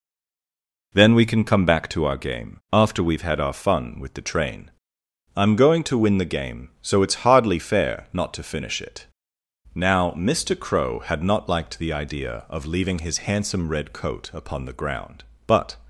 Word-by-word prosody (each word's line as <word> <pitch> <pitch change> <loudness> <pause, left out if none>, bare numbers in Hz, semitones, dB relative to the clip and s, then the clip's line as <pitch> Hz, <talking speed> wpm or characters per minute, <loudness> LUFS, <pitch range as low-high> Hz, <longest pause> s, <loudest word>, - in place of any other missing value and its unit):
Then 105 +4 +9
we 115 0 +7
can 110 -1 +1
come 105 -3 +3
back 85 -2 +3
to 80 - -2
our 70 -2 -1
game 60 -1 -8
after 105 -1 +4
we've 85 -2 -1
had 75 -3 -1
our 70 -1 -2
fun - - -2
with 65 - -13
the - - -11
train. - - -4 0.7
I'm 100 +2 +4
going 155 +7 +6
to 135 - 0
win 105 -3 +3
the 90 - 0
game, 65 -5 -7
so 100 - +2
it's 95 - 0
hardly 120 -8 +6
fair 80 - -1
not - - -4
to - - -9
finish - - -6
it." - - -15 0.7
Now, 90 0 +2
Mister - - 0
Crow - - -2
had 75 - -5
not 100 +2 0
liked 85 -4 -3
the 80 -1 -4
idea 75 -1 -7
of 70 - -8
leaving 90 +2 -2
his 80 -2 -3
handsome 100 -4 -3
red 75 -2 -5
coat - - -8
upon 65 -3 -9
the 65 - -14
ground. - - -7 0.2
But - - +2
90 Hz, 180 wpm, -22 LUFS, 75-105 Hz, 0.7 s, Then